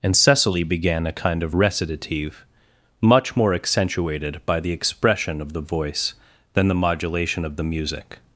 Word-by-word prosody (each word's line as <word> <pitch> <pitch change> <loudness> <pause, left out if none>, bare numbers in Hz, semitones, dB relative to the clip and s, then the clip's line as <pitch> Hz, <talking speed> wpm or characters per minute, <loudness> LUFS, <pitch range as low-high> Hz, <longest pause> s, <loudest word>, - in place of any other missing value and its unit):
And 95 -1 +4
Cecily 130 -12 +6
began 85 -1 -1
a 80 - -3
kind 85 -1 -2
of 85 +1 -4
recitative, 80 -5 -1 0.6
much 125 +4 +5
more 105 -6 +3
accentuated 80 -5 -2
by 85 -2 0
the 85 +1 -4
expression 80 -1 0
of 75 0 -10
the 85 - -6
voice 75 -1 -3 0.4
than 95 0 +3
the 95 - +1
modulation 85 0 -1
of 75 -2 -8
the 80 - -5
music. 80 -2 -6
85 Hz, 160 wpm, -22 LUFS, 80-95 Hz, 0.6 s, Cecily